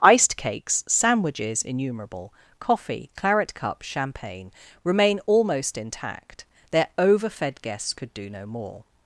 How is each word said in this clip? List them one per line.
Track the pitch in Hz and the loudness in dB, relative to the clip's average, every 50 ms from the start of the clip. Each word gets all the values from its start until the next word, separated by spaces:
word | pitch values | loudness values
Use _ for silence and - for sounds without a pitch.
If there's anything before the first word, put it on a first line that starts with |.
| - | 10
Iced | 190 233 254 - - - | 10 8 8 6 2 0
cakes, | - - 120 104 110 _ - - - - | -2 -4 -6 -6 -6 _ -4 -4 -4 -2
sandwiches | - - - - 233 240 226 190 156 139 - 110 107 113 - | -2 0 2 4 4 2 2 0 -2 -2 -4 -6 -4 -4 -4
innumerable, | - - 127 127 135 131 120 110 104 101 - 92 90 101 _ _ _ _ _ _ | -4 -4 -4 -4 -4 -4 -6 -8 -10 -10 -12 -12 -12 -12 _ _ _ _ _ _
coffee, | - - 240 233 - - 117 - - - _ | 0 0 0 0 0 -8 -8 -8 -8 -14 _
claret | - - 196 208 214 190 - - | -4 0 2 2 2 0 -2 -8
cup, | - - 107 - _ - | -6 -6 -6 -6 _ -12
champagne, | - - 147 135 135 127 - - 104 90 95 92 90 _ - - - - _ _ | -8 -4 -4 -4 -4 -6 -12 -12 -12 -12 -12 -14 -18 _ -20 -20 -20 -20 _ _
remain | 170 190 208 202 208 202 196 - | 0 2 4 4 4 2 0 2
almost | - 208 226 226 202 151 135 135 - - | 4 4 4 4 2 0 -2 -2 -4 -6
intact: | 123 110 113 - - - 113 - - _ - - - - _ _ _ _ _ | -6 -10 -8 -10 -8 -8 -10 -10 -10 _ -20 -20 -20 -20 _ _ _ _ _
their | - 160 160 - _ | 0 0 0 2 _
overfed | - 180 196 202 214 214 214 - - 160 139 131 - | 2 4 6 6 4 2 -4 -4 -4 -4 -4 -4 -6
guests | - 117 104 104 - - - | -8 -8 -8 -6 -6 -8 -6
could | - 131 113 _ | -8 -10 -12 _
do | 110 101 101 | -12 -12 -10
no | 104 98 101 | -10 -12 -10
more. | 104 113 117 107 95 98 104 - _ _ _ _ | -10 -8 -8 -8 -8 -10 -14 -20 _ _ _ _